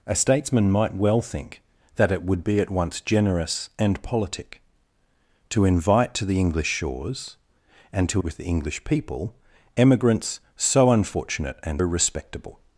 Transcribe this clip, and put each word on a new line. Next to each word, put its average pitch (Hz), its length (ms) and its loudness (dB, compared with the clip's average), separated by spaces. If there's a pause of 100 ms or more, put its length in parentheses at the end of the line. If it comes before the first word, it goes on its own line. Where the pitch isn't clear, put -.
A 104 80 -2
statesman 131 560 2
might 104 240 0
well 104 260 2
think - 400 -12 (340)
that 98 160 2
it 90 120 -2
would 90 200 -2
be 104 160 0
at 98 100 0
once 87 320 -2
generous 98 760 0
and 101 240 0
politic - 600 -8 (880)
to 101 160 2
invite 98 480 4
to 104 120 -4
the 95 140 0
English 82 280 0
shores 73 680 -8 (560)
and 92 180 0
to 92 140 -2
with 82 140 -6
the 73 80 -14
English 82 400 -4
people 107 480 -4 (420)
emigrants 120 640 4 (160)
so 127 360 4
unfortunate 87 720 -2
and 78 180 -4
respectable. - 840 -4 (160)